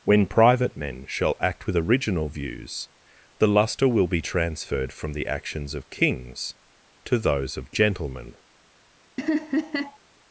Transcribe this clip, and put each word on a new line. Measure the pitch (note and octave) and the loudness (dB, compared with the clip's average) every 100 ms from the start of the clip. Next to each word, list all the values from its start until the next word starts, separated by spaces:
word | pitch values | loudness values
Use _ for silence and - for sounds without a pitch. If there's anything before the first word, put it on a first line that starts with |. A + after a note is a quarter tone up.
When | - G#2 | 6 4
private | G2 - A#2 B2 B2+ | 6 6 6 6 0
men | - C#2+ B1+ C#2 | -2 -8 -8 -10
shall | - E2+ - | -2 0 2
act | F2+ - - | -2 -2 -2
with | F2 | 0
original | E2 C3+ A2+ F2 D2+ | 2 0 2 -2 -2
views, | D2+ C#2 A#1+ A1+ - - _ _ - _ _ | -4 -8 -8 -12 -12 -14 _ _ -20 _ _
the | G#2+ | 4
lustre | G#2 A2 - C3+ | 4 2 2 2
will | A2+ F2 | 4 2
be | F2 | 0
transferred | - F2 E2 D2+ - C2+ C2 | 0 0 0 -4 -4 -4 -4
from | - D#2 | -6 -6
the | D2 A#1 | -4 -4
actions | C#2+ - D#2+ C#2+ | -6 -6 -8 -6
of | C#2+ - | -8 -10
kings | - D#3+ C#2+ B1 A#1+ - - _ _ _ _ | -2 -2 -2 -8 -12 -12 -14 _ _ _ _
to | - A#2+ | -2 0
those | F#2+ C#2+ C#2 | 2 0 -2
of | - C2 | -8 -8
gentlemen. | - G#2+ G2 D2+ B1+ A#1+ - _ _ _ _ _ _ _ - - D#4 - - - C#4+ C#4+ - _ _ _ | 0 2 2 -6 -8 -14 -18 _ _ _ _ _ _ _ -6 -2 -2 0 -2 -2 -6 -6 -12 _ _ _